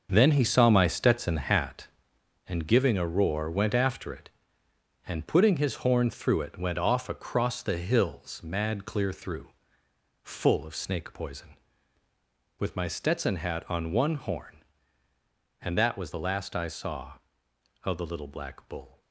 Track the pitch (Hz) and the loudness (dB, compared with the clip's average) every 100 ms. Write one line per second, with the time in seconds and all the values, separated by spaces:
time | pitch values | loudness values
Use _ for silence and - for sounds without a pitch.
0 | - 92 139 143 117 - 120 104 87 - | 4 6 6 6 4 6 8 8 6 4
1 | 123 117 - 80 - 95 71 - - _ | 4 4 0 -2 2 0 0 -10 -20 _
2 | _ _ _ _ - 87 80 117 131 98 | _ _ _ _ -6 -6 4 4 4 0
3 | 85 87 92 78 78 87 104 120 131 - | 0 2 2 0 -2 0 0 2 0 -4
4 | - 67 - _ _ _ _ _ _ _ | -12 -12 -16 _ _ _ _ _ _ _
5 | - 85 - 170 214 147 143 - 127 123 | -8 -6 0 2 4 2 -2 -2 0 2
6 | 120 - - 87 71 - 90 85 90 120 | 0 -2 0 0 -2 -4 -4 0 0 0
7 | - - - 123 123 - - 87 90 120 | -4 -10 -4 -2 -2 -4 -4 -4 0 2
8 | 87 - - - 82 95 107 107 - 104 | 2 -4 -16 -14 -6 -4 -2 -4 -4 -2
9 | 98 92 - 80 - _ _ _ _ _ | -2 -4 -8 -8 -10 _ _ _ _ _
10 | _ _ - - 147 90 76 - - 90 | _ _ -16 2 4 4 -2 -10 -6 -6
11 | - - 78 69 - - _ _ _ _ | -6 -10 -8 -8 -16 -20 _ _ _ _
12 | _ _ _ _ _ _ 101 - 90 - | _ _ _ _ _ _ -4 -2 -4 -2
13 | 147 175 123 90 87 82 - 85 80 92 | -2 -2 -2 -2 -4 -4 -4 -4 0 0
14 | 147 151 - 80 - - _ _ _ _ | 0 -2 -6 -6 -8 -20 _ _ _ _
15 | _ _ _ _ _ _ 92 87 117 98 | _ _ _ _ _ _ -4 0 0 -2
16 | 87 82 90 98 - 90 85 - 87 73 | -8 -6 -4 -4 -4 -6 -6 -6 -8 -8
17 | 69 - _ _ _ _ _ _ - 87 | -10 -18 _ _ _ _ _ _ -6 -4
18 | 85 82 71 71 69 - _ 71 67 _ | -4 -6 -8 -10 -12 -14 _ -12 -12 _
19 | _ | _